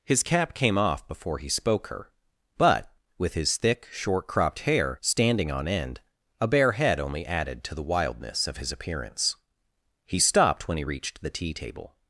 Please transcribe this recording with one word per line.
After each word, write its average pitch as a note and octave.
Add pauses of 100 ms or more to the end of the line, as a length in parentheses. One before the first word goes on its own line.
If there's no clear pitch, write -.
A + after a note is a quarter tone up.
His -
cap F3
came G#2+
off F#2+
before D#2
he D2
spoke -
her; - (460)
but, C#3 (260)
with F2+
his D#2
thick, -
short F#2
cropped -
hair F2
standing A2+
on C#2
end, D#2+ (400)
a A2+
bare C3
head G#2+
only C#2+
added C#2+
to -
the D2+
wildness C2+
of C#2+
his -
appearance. - (680)
He F#2
stopped A#2
when E2
he D2
reached C#2
the D2+
tea E2
table. - (140)